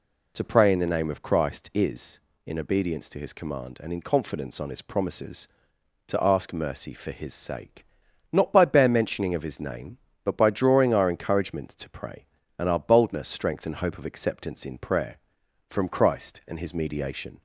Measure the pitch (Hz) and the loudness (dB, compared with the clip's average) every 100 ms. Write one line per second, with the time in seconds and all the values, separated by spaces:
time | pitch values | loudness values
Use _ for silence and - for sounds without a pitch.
0 | _ _ _ - 101 117 104 92 87 82 | _ _ _ -10 2 6 6 4 0 0
1 | 80 78 - 92 73 - - 101 87 58 | -2 -6 0 2 2 -4 -6 -2 -2 -2
2 | - - _ _ - 80 78 98 87 78 | -10 -10 _ _ -8 -8 -2 -2 0 -6
3 | - 73 71 - 78 69 64 64 78 87 | -8 -10 -10 -8 -8 -8 -10 -12 -8 -8
4 | - 143 - 78 65 - 71 65 - 101 | 0 0 0 -6 -4 -6 -6 -8 -4 -2
5 | 92 - - 71 - _ _ _ _ _ | -2 -4 -8 -12 -14 _ _ _ _ _
6 | - - 98 95 - 82 76 65 - 64 | -6 0 4 4 2 -4 -4 -4 -8 -8
7 | - - 73 - - 64 - - _ _ | -12 -10 -8 -6 -6 -8 -12 -20 _ _
8 | _ _ _ 175 180 196 175 147 127 120 | _ _ _ 0 6 6 8 6 6 4
9 | 113 - 95 85 76 71 71 60 65 123 | 0 -2 -2 -2 -4 -6 -8 -8 -12 -16
10 | _ _ - - 110 104 131 131 127 110 | _ _ -6 4 4 4 4 4 4 4
11 | 92 87 - 101 95 78 - - - - | 2 0 0 0 0 -8 -12 -14 -16 -12
12 | 53 50 _ _ _ - 90 85 - 117 | -14 -14 _ _ _ -4 0 0 6 6
13 | 113 80 - - 87 76 - - 90 78 | 6 -2 -6 -2 -4 -4 -8 -4 -4 -4
14 | 69 - - - 85 67 - 64 - 90 | -10 -4 -4 -4 -10 -8 -10 -10 -2 -2
15 | 58 - _ _ _ _ _ - 92 - | -2 -14 _ _ _ _ _ -4 -2 4
16 | 104 69 - - - 82 85 85 78 73 | 2 2 -8 -10 -12 -8 -6 -4 -4 -4
17 | 69 71 69 - | -4 -6 -12 -12